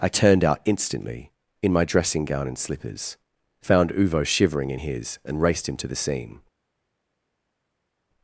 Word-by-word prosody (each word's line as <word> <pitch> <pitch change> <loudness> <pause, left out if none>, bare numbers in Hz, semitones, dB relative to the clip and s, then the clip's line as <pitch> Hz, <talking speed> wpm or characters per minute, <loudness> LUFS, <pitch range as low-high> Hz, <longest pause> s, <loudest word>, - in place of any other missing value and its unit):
I 90 - +3
turned 100 -3 +6
out 75 -2 +2
instantly - - -3 0.3
in 100 - +2
my 85 -1 +3
dressing 85 -1 +1
gown 70 -2 -3
and 65 0 -8
slippers, - - -7 0.4
found 90 -2 +4
Uvo 80 -7 +1
shivering 75 -5 +2
in 65 -1 -6
his, 65 -3 -7
and 75 +3 -5
raced 85 -1 +1
him - - -6
to - - -6
the - - -8
scene. 65 -4 -4
80 Hz, 155 wpm, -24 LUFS, 70-90 Hz, 0.4 s, turned